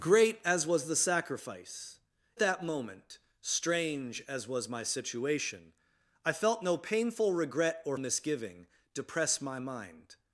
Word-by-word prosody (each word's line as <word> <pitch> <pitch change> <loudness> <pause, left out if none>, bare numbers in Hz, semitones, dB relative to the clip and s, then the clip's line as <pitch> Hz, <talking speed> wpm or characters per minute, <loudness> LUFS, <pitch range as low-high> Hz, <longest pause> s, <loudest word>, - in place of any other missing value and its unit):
Great 220 +6 +7
as 175 -3 +4
was 165 -1 +1
the 160 - -1
sacrifice, 175 +1 -1 0.4
that 185 -3 +3
moment, 130 - -7 0.2
strange 155 -8 0
as 130 -5 -6
was 125 -4 -3
my 120 -2 -6
situation, 120 - -2 0.5
I 165 - +3
felt 215 +8 +1
no 175 -2 +2
painful 220 -1 +1
regret 165 0 0
or 135 -2 -2
misgiving 115 - -2 0.3
depress 150 +2 +1
my 135 -1 -6
mind. 120 -10 -11
155 Hz, 130 wpm, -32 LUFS, 125-175 Hz, 0.5 s, Great